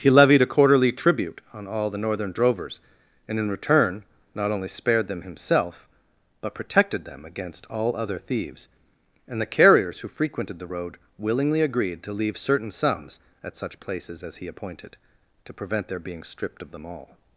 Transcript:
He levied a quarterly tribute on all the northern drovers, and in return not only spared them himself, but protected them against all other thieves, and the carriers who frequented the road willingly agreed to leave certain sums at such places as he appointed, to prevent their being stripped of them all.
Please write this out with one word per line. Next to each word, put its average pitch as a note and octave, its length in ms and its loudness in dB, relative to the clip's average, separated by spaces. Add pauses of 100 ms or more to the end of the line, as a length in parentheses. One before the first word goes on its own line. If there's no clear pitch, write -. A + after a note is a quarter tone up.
He C3+ 80 6
levied C#3 320 8
a B2+ 60 6
quarterly C3+ 440 4
tribute B2 500 0 (120)
on G#2 140 -12
all G#2+ 240 -2
the G2+ 120 -6
northern G#2+ 280 -2
drovers, G2+ 500 0 (460)
and A2 100 -4
in G#2+ 140 -2
return G#2 520 2 (300)
not G#2 160 -2
only F#2+ 180 -2
spared A2+ 400 0
them F2+ 140 -6
himself, F2+ 680 -2 (540)
but - 140 -8
protected A2+ 500 0
them D2 180 -14
against F2 440 -10
all A2 280 -2
other G2+ 220 -4
thieves, E2+ 500 -6 (600)
and A#2+ 120 -6
the A2 140 -4
carriers D3 460 6
who - 80 -10
frequented A2 500 -6
the F2 160 -10
road F2 240 -6 (220)
willingly C3+ 420 0
agreed A#2 440 0
to G#2 100 -8
leave G#2+ 240 -2
certain A2+ 340 -2
sums F2 480 -4 (240)
at F2+ 140 -12
such - 240 -10
places F2 420 -8
as E2 140 -12
he A2 100 -10
appointed, - 480 -12 (480)
to - 80 -18
prevent G#2 380 -6
their F#2 100 -6
being E2+ 240 -10
stripped - 400 -10
of D2+ 80 -16
them D#2 160 -14
all. E2+ 320 -14 (180)